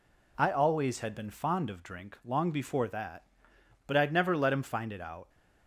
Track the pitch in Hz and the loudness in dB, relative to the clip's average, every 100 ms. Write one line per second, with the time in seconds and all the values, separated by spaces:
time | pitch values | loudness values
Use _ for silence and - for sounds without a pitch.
0 | _ _ _ - 160 139 151 160 135 117 | _ _ _ 2 2 6 4 4 0 0
1 | 113 107 107 - 151 185 131 90 - 87 | -6 -6 -10 -4 -2 0 -2 -6 -12 -12
2 | 98 - 117 135 175 147 123 143 113 107 | -12 -16 -2 0 0 -2 -2 0 0 -2
3 | 98 87 _ _ _ _ _ _ - 143 | -6 -10 _ _ _ _ _ _ 0 2
4 | 143 165 180 170 135 135 131 110 113 101 | 4 2 2 4 4 2 0 -4 -4 -8
5 | 82 82 - _ _ _ | -10 -12 -16 _ _ _